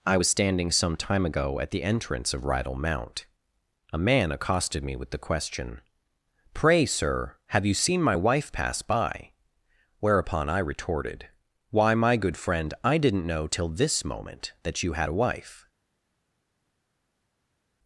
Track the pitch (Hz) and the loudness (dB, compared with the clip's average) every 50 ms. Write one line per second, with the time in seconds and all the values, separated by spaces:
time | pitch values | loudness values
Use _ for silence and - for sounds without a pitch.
0 | _ 95 95 92 87 - - - 101 98 95 90 87 87 85 - 92 87 80 - | _ 2 2 4 4 2 2 2 2 2 2 2 0 0 0 2 2 0 0 -2
1 | - - 98 98 92 82 73 76 69 69 69 62 69 - - 87 71 98 113 117 | -2 0 0 2 2 2 0 0 -2 0 -2 -4 -4 -4 -4 -2 0 0 0 0
2 | - - 71 60 62 - - 67 62 69 65 65 62 64 65 65 73 82 78 62 | -2 -4 -6 -4 -4 -4 -4 -2 -2 0 0 0 -2 -4 -4 -2 -2 -2 -2 -2
3 | 58 - - - - _ _ _ _ _ _ _ _ _ _ _ _ _ - 80 | -4 -8 -12 -14 -14 _ _ _ _ _ _ _ _ _ _ _ _ _ -2 0
4 | 90 113 135 135 98 80 71 - - - 95 90 - - - 82 69 69 65 60 | 2 2 4 2 2 0 -2 -4 -2 -2 0 0 0 -2 -4 -4 -4 -4 -6 -6
5 | 67 - - - - - 85 78 - - - - 64 60 57 53 _ _ _ _ | -8 -8 -8 -10 -4 -2 -2 -2 -2 -6 -6 -8 -8 -8 -10 -14 _ _ _ _
6 | _ _ _ _ _ _ _ _ _ _ - - - 156 175 170 139 - - - | _ _ _ _ _ _ _ _ _ _ -4 2 4 6 6 6 4 2 0 -2
7 | 82 71 67 62 60 57 - _ _ _ - 104 95 104 95 - - - 180 180 | 0 0 0 -2 -4 -6 -10 _ _ _ 0 2 4 4 2 2 2 0 2 2
8 | 165 127 98 85 90 113 131 151 - - - - 69 62 - - - - 104 117 | 4 2 2 4 4 2 2 2 -2 -4 -6 -4 -4 -4 -4 -6 -4 -2 0 0
9 | 101 - - - - - _ _ _ _ _ _ _ _ _ _ _ _ _ _ | 0 -2 -4 -8 -14 -18 _ _ _ _ _ _ _ _ _ _ _ _ _ _
10 | - 104 104 92 82 - - 80 73 73 82 98 92 73 71 - - - 85 73 | 2 4 4 4 4 2 -2 -2 0 0 0 0 0 -2 -4 -6 -4 -4 -4 -2
11 | 64 60 - - - - _ _ _ _ _ _ _ _ - 107 107 110 113 113 | -4 -6 -8 -10 -16 -20 _ _ _ _ _ _ _ _ 2 4 4 6 4 4
12 | 113 117 123 113 98 90 80 - - - 90 82 80 76 - - - 120 147 165 | 4 4 4 2 2 -2 -2 -2 -2 0 0 0 0 -4 -6 -2 0 0 2 4
13 | 147 127 101 98 82 87 82 78 78 76 - - 87 82 80 90 135 156 - - | 4 2 2 2 -2 -2 -2 -2 -2 -2 -2 -2 -2 -2 0 0 0 0 0 -2
14 | - 76 57 52 50 50 - - - - - _ _ 82 80 - - 87 78 76 | -4 -4 -6 -6 -10 -12 -14 -14 -16 -16 -16 _ _ -6 -6 -2 -2 -2 -2 -2
15 | 80 - 80 95 120 113 - 87 - - - - - _ _ _ _ _ _ _ | -2 -2 0 0 0 0 -2 -6 -10 -18 -20 -20 -20 _ _ _ _ _ _ _
16 | _ _ _ _ _ _ _ _ _ _ _ _ _ _ _ _ _ _ _ _ | _ _ _ _ _ _ _ _ _ _ _ _ _ _ _ _ _ _ _ _
17 | _ _ _ _ _ _ _ _ _ _ _ _ _ _ _ _ _ | _ _ _ _ _ _ _ _ _ _ _ _ _ _ _ _ _